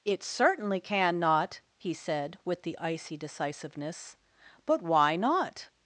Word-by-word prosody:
"It 195 -3 0
certainly 225 - +2
can 180 -2 +2
not," 160 +1 +2 0.2
he 175 - -4
said, 160 0 -4
with 180 0 -3
the 165 -1 -6
icy 165 -1 -5
decisiveness. 150 +1 -8 0.5
"But 310 +1 +3
why 155 -2 +5
not?" 280 - 0
170 Hz, 135 wpm, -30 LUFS, 155-195 Hz, 0.5 s, why